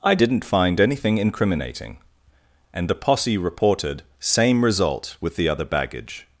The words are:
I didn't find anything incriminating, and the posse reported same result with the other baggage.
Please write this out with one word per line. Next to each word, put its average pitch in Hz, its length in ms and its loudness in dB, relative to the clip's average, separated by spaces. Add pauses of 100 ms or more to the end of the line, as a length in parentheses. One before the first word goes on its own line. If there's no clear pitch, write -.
I 101 120 4
didn't 117 280 2
find 90 360 2
anything 110 400 2
incriminating, 78 760 -2 (760)
and 87 160 -4
the 98 60 0
posse 123 420 0
reported 87 640 0 (180)
same 120 460 2
result 92 560 0
with 82 140 -4
the 82 120 0
other 76 180 -2
baggage. 65 600 -6 (140)